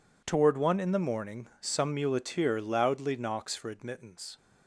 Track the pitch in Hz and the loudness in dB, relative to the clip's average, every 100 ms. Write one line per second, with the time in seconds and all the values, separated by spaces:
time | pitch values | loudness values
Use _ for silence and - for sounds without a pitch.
0 | _ _ - 156 151 135 151 190 185 196 | _ _ -2 6 6 6 2 2 0 0
1 | 160 110 104 113 120 _ - - 143 143 | 0 -2 -4 -10 -14 _ -4 0 0 0
2 | 143 127 - - 151 110 107 113 127 135 | 0 0 -2 0 0 0 0 2 2 2
3 | 139 127 113 110 - - 113 104 120 127 | -2 -2 -2 -4 -6 -10 -10 -10 -12 -12
4 | 113 90 - - _ _ | -16 -16 -16 -18 _ _